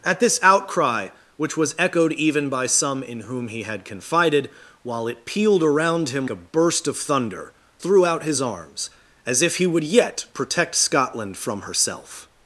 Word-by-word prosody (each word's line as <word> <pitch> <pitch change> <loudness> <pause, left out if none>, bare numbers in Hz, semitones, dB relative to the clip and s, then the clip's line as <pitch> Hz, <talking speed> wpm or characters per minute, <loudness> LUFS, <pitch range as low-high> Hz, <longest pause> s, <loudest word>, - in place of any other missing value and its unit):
At 185 - 0
this 240 0 +4
outcry, 180 - +3 0.3
which 155 +1 -4
was 155 -1 -1
echoed 170 -2 +2
even 150 -2 0
by 130 -1 -2
some 135 +1 +2
in 120 -2 -11
whom 120 +2 -8
he 110 0 -8
had 100 -3 -9
confided, 145 - 0 0.3
while 115 -2 -7
it 120 0 -9
pealed 205 -3 +2
around 160 +1 +1
him 135 0 -4
a - - -6
burst 160 - 0
of 145 - -3
thunder, 125 -9 -3 0.2
Threw 185 +1 +4
out 165 -2 -1
his 150 -3 0
arms, 100 -11 -7 0.3
as 125 +3 +2
if 170 0 +3
he 180 - +2
would 170 -2 0
yet 150 - +2
protect - - -1
Scotland 100 -5 +1
from - - -6
herself. - - -2
150 Hz, 175 wpm, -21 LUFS, 120-170 Hz, 0.3 s, this